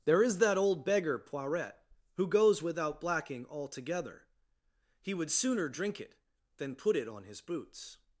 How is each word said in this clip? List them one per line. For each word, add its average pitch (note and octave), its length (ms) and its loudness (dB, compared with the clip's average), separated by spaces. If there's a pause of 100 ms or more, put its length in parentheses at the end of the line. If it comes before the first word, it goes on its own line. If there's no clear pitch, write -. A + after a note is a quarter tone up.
There E3+ 180 6
is A3 160 2
that G3+ 180 4
old F#3+ 260 2
beggar D#3+ 360 2
Poiret, C#3 540 -4 (420)
who F#3 120 0
goes G#3 340 6
without D#3+ 380 -4
blacking D3+ 460 -4
altogether; C#3+ 800 -8 (760)
he G3 120 -6
would E3 180 -4
sooner A#3 380 0
drink F#3 320 -6
it - 160 -16 (400)
than C3+ 180 -8
put G#3 200 2
it B2 120 -2
on G#2 160 -12
his G2+ 180 -16
boots. - 580 -10 (200)